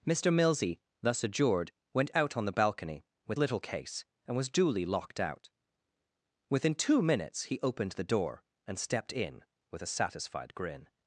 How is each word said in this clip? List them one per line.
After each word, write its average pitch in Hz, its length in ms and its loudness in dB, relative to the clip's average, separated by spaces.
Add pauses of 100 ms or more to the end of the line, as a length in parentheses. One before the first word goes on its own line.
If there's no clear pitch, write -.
Mister 165 280 2
Milsey, 165 480 2 (240)
thus 120 200 0
adjured, 104 480 2 (220)
went 135 220 2
out 151 200 2
on 110 100 0
the 104 60 -2
balcony 95 520 0 (240)
with 110 100 -2
little 135 220 2
case - 440 -8 (220)
and 123 100 -4
was 131 140 -2
duly 135 340 2
locked 90 360 -4
out. 80 300 -4 (1000)
Within 151 240 2
two 277 280 4
minutes 139 420 0
he - 200 -4
opened 110 300 0
the 95 100 -4
door 90 400 0 (220)
and 98 120 -8
stepped - 360 -4
in 80 280 -6 (300)
with 82 100 -10
a 87 60 -8
satisfied - 680 -6
grin. 76 340 -8 (180)